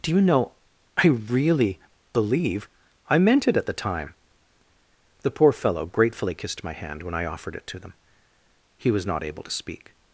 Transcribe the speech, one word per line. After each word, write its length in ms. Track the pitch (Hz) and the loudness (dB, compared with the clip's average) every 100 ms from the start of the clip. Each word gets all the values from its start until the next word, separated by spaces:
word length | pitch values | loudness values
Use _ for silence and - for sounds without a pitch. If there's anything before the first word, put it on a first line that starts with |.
Do 100 | - | 2
you 100 | 180 | 2
know, 320 | 190 139 117 _ _ _ _ - | 4 4 0 _ _ _ _ 2
I 100 | 175 | 2
really 720 | 123 107 123 151 160 107 92 _ _ _ | 2 0 0 2 2 2 -2 _ _ _
believe 540 | 117 107 143 147 95 - _ _ _ - | -2 0 0 0 -4 -8 _ _ _ 0
I 100 | 151 | 4
meant 300 | 190 269 - | 4 4 4
it 80 | 113 | 0
at 100 | - | -2
the 60 | |
time! 420 | - 107 85 73 - _ _ _ _ _ _ _ _ _ _ | -6 -4 -4 -8 -14 _ _ _ _ _ _ _ _ _ _
The 80 | 139 | -6
poor 220 | - 151 | 4 4
fellow 340 | 120 110 85 82 | 4 -2 -2 -4
gratefully 480 | - 113 - 95 | 2 0 0 -6
kissed 300 | 82 101 - | -6 -10 -10
my 80 | 82 | -10
hand 300 | 80 80 76 | -10 -12 -10
when 120 | 87 | -6
I 120 | 82 85 | -4 -4
offered 300 | - - - | -6 -10 -12
it 100 | - | -14
to 100 | - | -16
them 160 | 92 - _ _ _ _ _ _ _ _ | -16 -20 _ _ _ _ _ _ _ _
he 100 | 127 | 0
was 160 | 104 92 | 0 -2
not 160 | 80 | -4
able 200 | 78 - | -6 -10
to 80 | - | -10
speak. 420 | - - 85 - _ _ | -10 -10 -16 -18 _ _